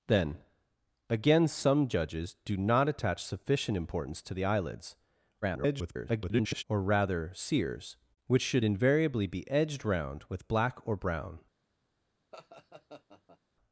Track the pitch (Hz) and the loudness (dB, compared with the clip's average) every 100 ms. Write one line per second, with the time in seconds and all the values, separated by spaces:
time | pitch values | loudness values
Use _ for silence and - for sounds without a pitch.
0 | - 107 78 - _ _ _ _ _ _ | 4 4 4 -4 _ _ _ _ _ _
1 | _ 117 139 160 165 - 139 143 135 90 | _ 0 4 6 4 2 2 4 2 0
2 | 78 82 85 - - 98 101 120 143 143 | -2 -4 -6 -8 -4 0 2 2 2 0
3 | 101 87 - 98 - 139 - 98 80 87 | -2 -2 -6 -8 -2 -2 0 -2 -2 -4
4 | 69 - - 92 92 107 80 57 - - | -6 -8 -8 -4 0 0 -2 -8 -14 -18
5 | _ _ _ _ 98 85 143 143 90 - | _ _ _ _ -4 0 -2 -2 -6 -8
6 | 57 113 92 113 107 - - 107 95 104 | -4 -2 0 0 0 -4 -2 0 2 2
7 | 98 87 80 - - 143 73 58 - - | 2 -2 -4 -8 -2 0 0 -4 -12 -18
8 | _ _ - 127 - 131 110 98 127 151 | _ _ 0 2 4 2 2 4 4 4
9 | 160 127 98 92 - 143 156 139 110 90 | 2 0 -2 -4 -2 0 0 -2 -2 0
10 | 69 71 - 92 - 110 123 - - 98 | -2 -8 -8 -10 -2 0 0 -4 -4 -2
11 | 92 82 92 82 _ _ _ _ _ _ | -2 -2 -6 -14 _ _ _ _ _ _
12 | _ _ _ 160 _ - _ 160 _ 147 | _ _ _ -20 _ -20 _ -20 _ -20
13 | _ 101 _ - _ _ _ | _ -20 _ -20 _ _ _